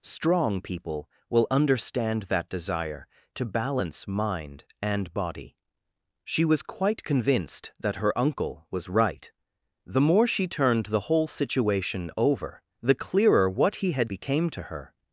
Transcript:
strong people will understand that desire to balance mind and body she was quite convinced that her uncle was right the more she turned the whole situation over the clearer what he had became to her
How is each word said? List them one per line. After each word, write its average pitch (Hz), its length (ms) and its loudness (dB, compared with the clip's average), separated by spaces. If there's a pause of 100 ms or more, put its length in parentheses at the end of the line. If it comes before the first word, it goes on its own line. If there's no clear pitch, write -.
strong 147 600 2
people 80 460 -6 (220)
will 117 220 6
understand 127 720 2
that 90 260 -2
desire 82 580 -4 (280)
to 123 100 -2
balance 113 640 -2
mind 95 580 -4 (160)
and 101 320 -2
body 82 420 -6 (720)
she - 180 0
was 156 200 4
quite - 400 -4
convinced 120 760 0
that 104 180 -2
her 101 200 0
uncle 82 540 -2
was 90 180 -4
right 92 420 0 (540)
the 123 160 0
more 175 240 6
she 196 220 0
turned 120 400 2
the 104 240 -2
whole 160 160 2
situation 101 920 -2
over 113 460 0 (180)
the 127 140 4
clearer 180 520 4
what 123 280 0
he 190 160 -2
had 127 180 -2
became 143 440 -2
to 87 120 -10
her 73 300 -12 (200)